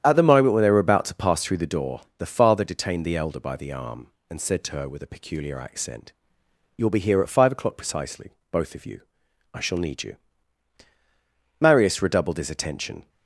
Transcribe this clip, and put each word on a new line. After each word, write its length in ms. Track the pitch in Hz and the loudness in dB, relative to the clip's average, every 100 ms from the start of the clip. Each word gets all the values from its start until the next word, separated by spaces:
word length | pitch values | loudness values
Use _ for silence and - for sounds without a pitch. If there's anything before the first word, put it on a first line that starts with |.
At 120 | 139 | 6
the 80 | 151 | 6
moment 320 | 165 139 131 | 8 6 6
when 80 | 110 | 4
they 80 | 104 | 6
were 160 | 104 90 | 6 6
about 180 | 101 | 2
to 100 | - | 0
pass 280 | - 92 82 | -2 0 0
through 160 | - 90 | -2 -4
the 80 | 82 | -2
door, 340 | 85 67 64 _ _ | -4 -4 -10 _ _
the 80 | |
father 380 | 85 - 113 104 | -8 4 4 4
detained 420 | 98 90 95 87 | 0 -6 -6 -4
the 100 | 82 | -4
elder 240 | 82 78 71 | -4 -4 -6
by 160 | 67 | -10
the 160 | 67 71 | -10 -8
arm, 360 | 67 60 58 58 _ _ | -10 -10 -12 -18 _ _
and 100 | 80 | -10
said 220 | - 92 | -4 -4
to 80 | - | -4
her 180 | 76 69 | -8 -8
with 140 | 69 | -10
a 120 | - | -14
peculiar 440 | - - 78 71 67 | -16 -10 -8 -8 -10
accent: 520 | 62 - - 57 - _ _ _ _ _ _ | -12 -10 -10 -10 -18 _ _ _ _ _ _
"You 100 | - | -4
will 120 | 113 107 | 0 0
be 100 | 101 | 2
here 140 | 98 | 2
at 80 | - | 2
five 220 | - 131 | 4 4
o'clock 260 | 135 - - | 2 -6 -6
precisely. 540 | - 80 69 - - _ _ | -8 -8 -8 -12 -18 _ _
Both 220 | 87 78 | -4 -4
of 100 | - | -10
you. 180 | - 101 _ _ _ _ _ | -16 -16 _ _ _ _ _
I 60 | - | -10
shall 180 | - 87 | -6 -4
need 240 | 85 67 | -4 -8
you." 140 | 50 - _ _ _ _ _ _ _ _ _ _ _ _ _ _ | -12 -16 _ _ _ _ _ _ _ _ _ _ _ _ _ _
Marius 420 | 160 143 98 - | 4 6 4 2
redoubled 360 | 92 92 82 80 | 0 0 0 -6
his 120 | 71 | -8
attention. 540 | 78 82 69 - - _ _ | -8 -8 -8 -10 -12 _ _